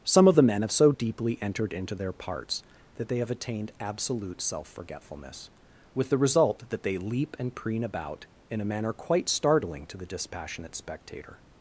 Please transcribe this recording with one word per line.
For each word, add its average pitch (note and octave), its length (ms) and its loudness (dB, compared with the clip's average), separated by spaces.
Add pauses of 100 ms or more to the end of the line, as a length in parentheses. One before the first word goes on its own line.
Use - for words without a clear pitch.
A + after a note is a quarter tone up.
Some F#3+ 240 8
of F3 100 8
the D3+ 60 10
men G#2 200 4
have G#2+ 100 0
so D3+ 200 8
deeply A#2 520 0
entered G2+ 320 -2
into F#2 220 -6
their F#2 180 -6
parts - 500 -8 (340)
that A#2 120 -6
they B2 80 -2
have A#2+ 140 -2
attained A2 500 -6
absolute G#2 600 -4
self D2+ 260 -4
forgetfulness, C#2+ 840 -14 (460)
with C3 160 -2
the C3 80 4
result C3+ 500 4
that G#2+ 140 -6
they F#2+ 160 -2
leap A#2 400 -2
and B2 160 -4
preen A2+ 280 -4
about E2 440 -8 (240)
in A2 100 -4
a G#2 40 -4
manner G#2+ 280 -2
quite - 360 -2
startling F2 580 2
to - 100 -14
the F2+ 100 -10
dispassionate E2+ 680 -10
spectator. - 680 -14 (200)